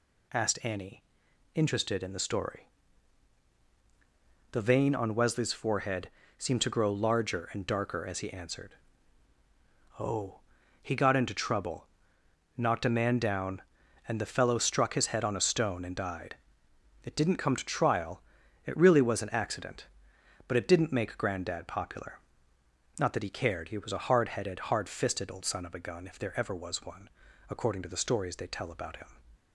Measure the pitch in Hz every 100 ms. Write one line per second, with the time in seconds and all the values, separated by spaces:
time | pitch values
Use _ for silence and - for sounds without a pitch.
0 | _ _ _ 120 107 - 117 104 95 -
1 | _ _ _ _ _ - 156 113 - 95
2 | 92 95 - 107 - - - _ _ _
3 | _ _ _ _ _ _ _ _ _ _
4 | _ _ _ _ _ 123 107 127 139 139
5 | 113 107 120 117 113 - 113 101 101 92
6 | - _ - _ - 123 123 117 104 101
7 | 110 117 107 90 85 104 90 101 98 85
8 | 95 90 107 92 82 - 92 - _ _
9 | _ _ _ _ _ _ _ _ _ -
10 | 110 110 98 - _ _ _ _ - 131
11 | 135 131 117 98 - 110 90 80 - _
12 | _ _ _ _ _ - 117 117 127 117
13 | 117 123 113 98 95 95 - _ _ _
14 | - 113 107 - 123 120 - - 117 -
15 | - 113 107 98 - - 107 90 87 90
16 | 92 85 - - _ _ _ - _ -
17 | - - 156 180 147 127 - - 156 98
18 | 82 90 _ - _ _ - 143 180 156
19 | 120 110 104 113 104 - 92 - - -
20 | - _ _ _ - 123 - 180 160 127
21 | 110 - 107 98 92 85 - 101 92 -
22 | - - _ _ _ _ _ _ _ -
23 | 131 117 101 - 127 87 80 107 95 98
24 | - 127 110 - 98 92 - 117 98 -
25 | 127 - 95 95 - 95 87 90 90 85
26 | 90 - 98 123 113 92 87 85 - 98
27 | 98 _ - - - - 120 95 90 92
28 | - 117 90 82 90 - 90 85 82 -
29 | - - - - _